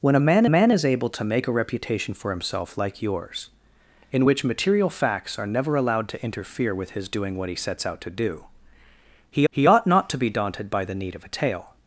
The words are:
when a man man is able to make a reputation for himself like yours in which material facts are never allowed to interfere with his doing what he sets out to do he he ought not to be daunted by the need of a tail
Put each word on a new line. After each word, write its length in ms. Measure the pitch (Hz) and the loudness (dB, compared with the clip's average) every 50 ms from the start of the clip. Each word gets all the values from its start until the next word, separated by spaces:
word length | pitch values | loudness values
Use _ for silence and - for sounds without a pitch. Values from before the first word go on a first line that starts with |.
when 140 | - 139 139 | 4 4 4
a 40 | 139 | 4
man 260 | 143 156 170 214 226 | 4 4 4 4 6
man 260 | 233 165 175 214 233 | 6 6 6 6 6
is 140 | 240 180 151 | 4 4 4
able 240 | 135 127 120 120 117 | 2 2 2 0 -4
to 140 | - - 110 | -2 -4 -2
make 240 | 104 110 127 127 | 0 0 0 0
a 40 | - | 0
reputation 600 | 117 117 110 - - 113 - - 113 101 - - 101 | 0 0 0 -2 -4 -8 -4 -4 -4 -4 -2 -6 -8
for 180 | - - 101 | -6 -6 -6
himself 440 | 95 87 - - - 92 87 - - | -4 -4 -6 -6 -6 -6 -6 -6 -4
like 260 | - 101 98 - - | -4 -4 -4 -4 -6
yours 480 | 113 104 98 87 - - - - - - _ _ _ _ _ _ _ _ _ _ - _ | -4 -4 -4 -4 -6 -8 -12 -14 -14 -14 _ _ _ _ _ _ _ _ _ _ -12 _
in 140 | - 127 131 | 0 4 4
which 200 | 143 139 - - | 4 4 4 0
material 460 | 127 113 - - 190 202 208 196 165 | -2 -2 0 2 2 2 2 2 0
facts 480 | - - 143 117 104 92 - - - - | 0 -2 -2 -2 -2 -4 -6 -10 -8 -6
are 80 | 107 | -6
never 300 | 104 107 123 139 156 147 | -2 -2 -2 0 0 0
allowed 320 | 139 127 120 113 110 110 101 | 0 0 0 0 -2 -2 -4
to 160 | - - - | -8 -6 -6
interfere 500 | 117 101 - 95 - - - 123 113 95 | -6 -6 -6 -10 -10 -4 -2 -2 -2 0
with 180 | 92 95 - | -4 -6 -6
his 160 | - 104 95 92 | -6 -8 -8 -4
doing 280 | - 107 98 98 92 | -4 -4 -4 -4 -4
what 140 | 92 92 90 | -4 -6 -6
he 60 | 90 | -6
sets 300 | - - 104 90 - - | -6 -6 -6 -6 -4 -6
out 140 | 92 82 - | -8 -6 -8
to 100 | - - | -12 -10
do 360 | 87 101 117 104 80 76 - - - - - - - - - - _ _ _ _ _ _ _ _ | -4 -2 -2 -2 -4 -6 -14 -20 -20 -20 -20 -20 -20 -20 -20 -20 _ _ _ _ _ _ _ _
he 160 | - 147 143 - | 0 2 2 2
he 160 | - 143 139 | 2 4 6
ought 220 | 165 208 233 - | 6 6 6 6
not 220 | 185 175 190 180 - | 4 4 4 4 0
to 80 | - | -4
be 120 | 131 123 110 | -2 -2 0
daunted 400 | 104 113 104 101 90 - 104 98 | 0 -2 -2 -2 -4 -6 -6 -4
by 140 | - 101 95 | -2 -4 -2
the 120 | 95 95 | -4 -6
need 200 | 98 98 92 87 | -6 -6 -8 -8
of 80 | 85 - | -12 -14
a 60 | - | -14
tail 440 | - - 151 131 95 87 - - _ _ _ | -6 -2 -2 -2 -2 -4 -10 -16 _ _ _